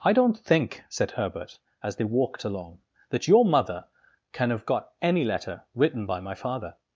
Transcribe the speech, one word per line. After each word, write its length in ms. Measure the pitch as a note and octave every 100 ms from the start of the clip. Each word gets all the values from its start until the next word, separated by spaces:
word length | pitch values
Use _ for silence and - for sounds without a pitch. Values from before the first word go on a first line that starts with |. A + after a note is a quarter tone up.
"I 100 | F3+
don't 240 | A3+ B3 A3
think," 460 | - D#3+ A#2 - -
said 220 | - G#2
Herbert, 480 | - G2 E2 - - _ _
as 140 | G#2+ -
they 60 |
walked 400 | G#2+ A#2+ B2+ -
along, 360 | A2+ G2 F2 F2+ _ _ _
"that 180 | C3 -
your 180 | G#3+
mother 400 | A3 D3 G2+ F2+ - _ _ _ _
can 180 | - B2
have 160 | A2+
got 240 | - A#2+ - _
any 220 | E3+ F3+
letter 400 | A#2+ F#2+ - E2+ _
written 300 | A#2 D#3 C3
by 140 | G2+ F#2
my 140 | F#2+
father. 420 | F#2+ B2+ B2+ F2 - _